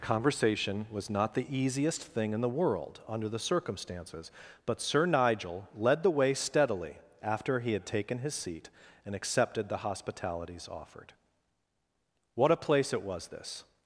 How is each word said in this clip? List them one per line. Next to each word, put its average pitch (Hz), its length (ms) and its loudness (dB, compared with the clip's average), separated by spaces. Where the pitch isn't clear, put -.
Conversation 110 880 2
was 104 180 -6
not 104 260 0
the 127 200 -2
easiest 135 460 0
thing 107 320 -2
in 110 80 0
the 123 80 0
world 120 580 -2
under 110 220 -4
the 110 100 -4
circumstances, 90 920 -4
but 117 160 0
Sir 151 240 4
Nigel 113 720 2
led 123 280 4
the 196 80 6
way 139 220 4
steadily 110 640 0
after 110 380 0
he 117 140 0
had 95 120 0
taken 117 340 -2
his 143 140 -4
seat - 360 -8
and 101 80 -6
accepted 110 560 0
the 104 80 -2
hospitalities 87 920 -6
offered. - 460 -14
What 135 180 4
a 165 60 6
place 139 360 2
it 104 100 -2
was 92 240 -6
this! - 360 -12